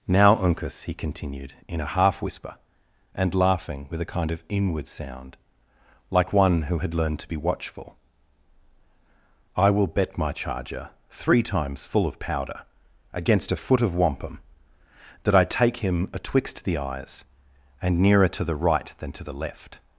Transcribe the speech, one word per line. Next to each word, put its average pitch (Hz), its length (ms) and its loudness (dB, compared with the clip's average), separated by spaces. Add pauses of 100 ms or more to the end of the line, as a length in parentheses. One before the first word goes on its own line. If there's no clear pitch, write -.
Now, 101 300 6
Uncas," 82 460 -2
he - 100 -8
continued, 69 600 -8 (140)
in 85 120 -4
a 76 140 -6
half 95 280 2
whisper, - 340 -8 (580)
and 92 220 0
laughing 90 560 0
with 82 100 -6
a 85 100 -6
kind 82 200 -2
of 82 180 -6
inward 92 380 -2
sound, 65 500 -12 (720)
like 90 220 2
one 92 320 4
who 78 160 -2
had 82 140 -4
learned 80 260 0
to - 80 -10
be 82 80 -6
watchful, - 640 -6 (1600)
"I 98 120 6
will 101 180 4
bet 92 300 -2
my 76 140 -2
charger 65 600 -8 (180)
three 123 340 2
times 71 420 -2
full 95 220 0
of - 120 -6
powder, 69 420 -6 (500)
against 98 400 0
a 90 80 -2
foot 123 220 2
of 92 120 0
wampum, 76 460 -2 (840)
that 98 120 2
I 92 80 8
take 117 340 0
him 92 360 0
atwixt - 500 -2
the 85 140 0
eyes, 67 480 -8 (560)
and 90 180 2
nearer 98 300 6
to - 160 -4
the 78 100 -2
right 78 440 0
than 73 140 -8
to - 100 -10
the 71 100 -10
left." - 460 -10 (180)